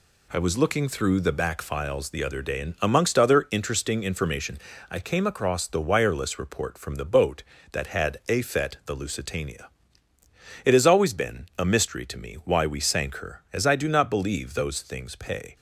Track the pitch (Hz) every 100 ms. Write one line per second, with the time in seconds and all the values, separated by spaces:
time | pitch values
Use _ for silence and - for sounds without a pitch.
0 | _ _ _ 92 87 98 156 151 139 -
1 | 104 95 87 71 85 78 - 73 73 69
2 | 69 - 69 67 67 67 73 - 104 139
3 | 170 - 120 143 - 107 107 113 - 113
4 | 95 92 90 69 - 67 - - - 90
5 | - 170 208 - 95 87 - 82 78 107
6 | 110 76 67 - 69 - 65 - - 69
7 | 73 117 82 69 - - - - 71 95
8 | 76 - - 120 120 - 69 - - 69
9 | 69 - 73 82 73 69 - _ _ _
10 | _ _ _ _ - - 135 127 143 190
11 | 190 95 64 62 - - 90 110 - 64
12 | 62 - 58 65 87 85 78 73 - 85
13 | 69 - - - _ 95 139 139 156 151
14 | 123 110 95 90 64 71 71 - - 67
15 | 64 - - - - -